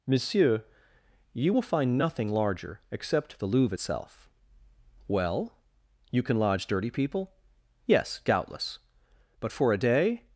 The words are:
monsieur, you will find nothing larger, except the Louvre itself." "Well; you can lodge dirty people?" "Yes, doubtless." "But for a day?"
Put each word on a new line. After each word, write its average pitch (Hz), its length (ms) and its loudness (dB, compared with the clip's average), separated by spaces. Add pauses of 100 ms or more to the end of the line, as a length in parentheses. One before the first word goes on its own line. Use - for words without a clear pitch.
monsieur, 131 580 2 (680)
you 151 200 0
will 247 100 2
find 131 360 0
nothing 131 300 -2
larger, 104 520 -2 (120)
except - 480 -4
the 104 60 -4
Louvre 117 280 2
itself." - 580 -8 (760)
"Well; 98 480 0 (560)
you 123 120 2
can 117 160 0
lodge 98 280 0
dirty 104 240 -2
people?" 190 420 -4 (520)
"Yes, - 380 2
doubtless." - 560 -2 (600)
"But 110 120 -6
for 120 220 2
a 101 40 2
day?" 143 480 0 (100)